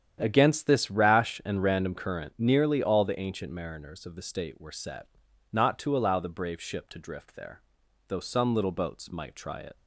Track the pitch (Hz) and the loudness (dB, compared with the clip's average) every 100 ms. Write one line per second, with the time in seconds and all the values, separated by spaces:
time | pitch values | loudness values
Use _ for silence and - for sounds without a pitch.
0 | _ - 117 117 147 156 - 139 - 101 | _ -4 2 6 6 4 2 2 2 4
1 | 107 110 113 - - 98 95 95 92 87 | 6 6 4 -8 -4 0 2 2 0 -4
2 | - 87 78 - 117 135 151 143 107 107 | -6 -6 -8 -2 2 4 2 0 4 4
3 | 98 - 95 - 82 87 82 80 73 92 | 4 0 -4 -6 -8 -8 -10 -12 -14 -14
4 | 90 82 - - 82 - 78 - - 67 | -14 -12 -8 -6 -6 -8 -14 -12 -12 -12
5 | - _ _ _ _ 110 127 - 147 139 | -16 _ _ _ _ 0 2 0 -2 0
6 | 107 92 87 87 87 85 - 90 - - | 2 0 -2 -6 -6 -6 -8 -10 -10 -16
7 | 78 71 - - - - _ _ _ _ | -12 -12 -14 -16 -16 -18 _ _ _ _
8 | _ 95 - 123 123 113 98 87 82 - | _ -8 -2 0 2 2 0 -2 -4 -6
9 | - 82 73 - 73 71 73 - | -12 -10 -10 -10 -10 -10 -12 -18